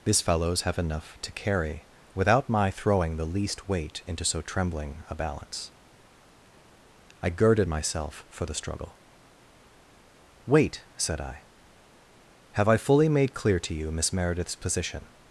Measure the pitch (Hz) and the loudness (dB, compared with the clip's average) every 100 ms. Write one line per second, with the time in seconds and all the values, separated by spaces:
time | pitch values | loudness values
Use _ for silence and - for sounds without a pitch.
0 | - 104 - 82 82 87 90 90 82 78 | 2 2 2 2 2 0 -2 -2 -2 -4
1 | - - - - 107 98 78 78 - - | -8 -14 -12 -6 -2 0 -2 -6 -14 -20
2 | - 95 95 123 - 107 98 - 107 98 | -10 0 4 4 4 2 2 2 2 2
3 | 82 80 80 95 101 - - 92 76 - | 2 -2 -4 -2 -4 -6 -4 -4 -4 -10
4 | - 85 90 82 - 95 92 80 73 73 | -8 -4 -4 -4 -4 -2 -2 -2 -6 -10
5 | - 80 80 69 - - - - - - | -12 -6 -4 -6 -12 -12 -14 -18 -20 -20
6 | - - - - - - - - - - | -20 -20 -20 -20 -20 -20 -20 -20 -20 -20
7 | - - 90 85 113 107 90 78 - 82 | -20 -6 -4 4 6 6 4 0 -2 -4
8 | 73 - - - 87 76 - 78 - - | -6 -10 -18 -8 -6 -6 -8 -10 -12 -16
9 | - - - - - - - - - - | -20 -20 -20 -20 -20 -20 -20 -20 -20 -20
10 | - - - - - 151 107 - - - | -20 -20 -20 -14 4 4 4 -2 -16 -8
11 | - 78 69 67 - - - - - - | -4 -4 -6 -12 -18 -20 -20 -20 -20 -20
12 | - - - - - - 104 113 - 143 | -20 -20 -20 -20 -8 0 4 4 4 4
13 | 156 147 135 - 110 90 - 80 78 82 | 6 4 2 0 2 2 0 -6 -4 -2
14 | 78 95 87 87 85 - - 92 85 73 | -2 0 -2 -2 -6 -6 -4 -4 -4 -10
15 | - - - | -14 -20 -20